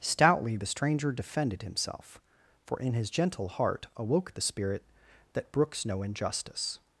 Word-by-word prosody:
Stoutly 110 Hz, -1 st, +6 dB
the 100 Hz, -, -5 dB
stranger 145 Hz, +5 st, +1 dB
defended 125 Hz, -7 st, -2 dB
himself, -, -, -4 dB, 0.5 s
for -, -, -2 dB
in 130 Hz, -1 st, -1 dB
his 115 Hz, -3 st, 0 dB
gentle 165 Hz, -, 0 dB
heart 90 Hz, -, -1 dB
awoke 140 Hz, +11 st, +1 dB
the -, -, -9 dB
spirit 100 Hz, -1 st, 0 dB, 0.5 s
that -, -, -5 dB
brooks 150 Hz, -2 st, +2 dB
no 95 Hz, -3 st, -2 dB
injustice. 100 Hz, +1 st, -3 dB
115 Hz, 145 wpm, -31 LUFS, 100-150 Hz, 0.5 s, Stoutly